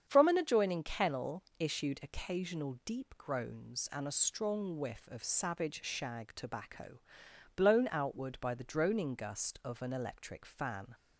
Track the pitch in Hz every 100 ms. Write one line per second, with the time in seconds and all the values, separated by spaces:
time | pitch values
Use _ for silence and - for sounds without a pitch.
0 | _ 277 311 349 339 226 196 170 156 -
1 | 185 135 127 170 - _ 156 - 147 139
2 | 143 - - 180 175 165 143 127 - 240
3 | - - - 131 120 113 117 123 - 143
4 | 143 - - - 214 214 196 160 135 98
5 | - 117 - - 175 170 156 - - -
6 | 135 117 110 - 117 110 - - 101 -
7 | _ - - - - - 190 226 254 156
8 | 139 - 131 - 127 123 127 156 170 220
9 | 151 123 104 101 - - 131 117 127 131
10 | 113 - - - - - 135 101 104 120
11 | _